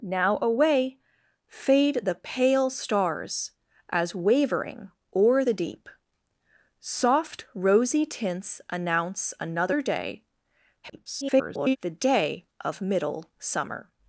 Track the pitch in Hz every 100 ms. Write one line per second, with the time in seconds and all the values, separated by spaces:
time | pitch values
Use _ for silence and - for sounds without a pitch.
0 | 190 185 185 208 233 233 320 277 262 -
1 | _ _ _ _ _ - - 277 285 277
2 | - 170 - 254 262 269 262 - - 208
3 | 180 147 - - - _ _ _ - 175
4 | 170 185 180 269 277 170 - - 190 _
5 | _ 190 220 262 254 190 170 - - -
6 | _ _ _ _ _ _ _ _ - -
7 | 240 285 320 - - 202 190 208 247 302
8 | 302 - 208 180 - - - 180 175 165
9 | 170 190 - - 165 165 180 294 269 139
10 | 90 - _ _ _ _ _ _ - -
11 | - - 277 269 - 185 269 262 175 165
12 | 262 254 151 160 _ _ - 156 190 190
13 | 147 147 165 _ - 175 139 117 - _